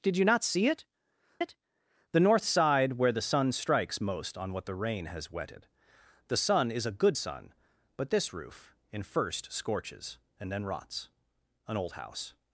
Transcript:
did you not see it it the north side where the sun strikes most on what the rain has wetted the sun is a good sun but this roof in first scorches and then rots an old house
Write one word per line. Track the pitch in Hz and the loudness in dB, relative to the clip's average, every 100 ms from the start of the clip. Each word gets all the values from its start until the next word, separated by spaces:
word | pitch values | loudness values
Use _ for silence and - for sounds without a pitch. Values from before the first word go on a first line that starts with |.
did | 196 180 | 2 4
you | |
not | 196 226 | 4 4
see | - 180 233 | 2 2 2
it | 320 - _ _ _ _ _ | 0 -8 _ _ _ _ _
it | 349 _ _ _ _ _ _ | -8 _ _ _ _ _ _
the | 165 | 6
north | 190 220 | 6 6
side | - 180 156 139 135 | 4 4 4 4 2
where | 123 123 | 2 2
the | 113 | 2
sun | - 143 131 | 0 2 2
strikes | - - 131 90 - | 0 0 0 0 -4
most | 101 87 - - | -4 -4 -8 -8
on | 95 | -6
what | 92 | -6
the | 95 | -6
rain | 92 113 104 78 | -4 -4 -4 -6
has | 82 76 | -10 -8
wetted | 82 73 - _ _ _ _ _ _ _ | -10 -10 -14 _ _ _ _ _ _ _
the | 120 | -2
sun | - 190 120 | 2 2 2
is | 117 | -2
a | 110 | -4
good | 101 202 | 2 2
sun | 151 90 65 50 _ _ _ _ - | 2 -6 -10 -14 _ _ _ _ -10
but | 139 | -2
this | 214 - | -2 -2
roof | 90 64 - - _ _ | -8 -12 -16 -20 _ _
in | 107 | -10
first | 98 165 98 - - | -4 -2 -2 -6 -10
scorches | - - 101 - - - - _ _ | -10 -4 -4 -6 -14 -14 -16 _ _
and | 95 | -6
then | 98 | -4
rots | 101 85 - - - _ _ _ _ _ - | -4 -6 -8 -12 -12 _ _ _ _ _ -6
an | 107 | -4
old | 87 | -4
house | - 55 - - _ _ | -8 -12 -12 -14 _ _